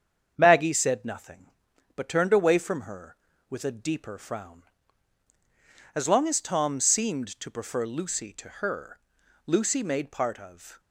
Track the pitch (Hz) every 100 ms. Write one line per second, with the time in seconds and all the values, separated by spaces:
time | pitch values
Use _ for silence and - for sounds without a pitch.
0 | _ _ _ - 170 160 160 147 139 123
1 | 117 98 - 92 - _ _ _ _ -
2 | 131 165 185 208 170 170 - 165 107 95
3 | 82 _ _ _ _ 127 139 113 151 156
4 | - 98 - 113 90 85 _ _ _ _
5 | _ _ _ _ _ _ _ - - 156
6 | 139 214 320 302 - 170 151 139 - -
7 | 226 147 113 - 127 117 107 127 113 131
8 | 180 - 107 - 95 - 202 85 - -
9 | _ _ _ _ - 175 226 277 196 139
10 | 147 - 123 107 95 90 - - _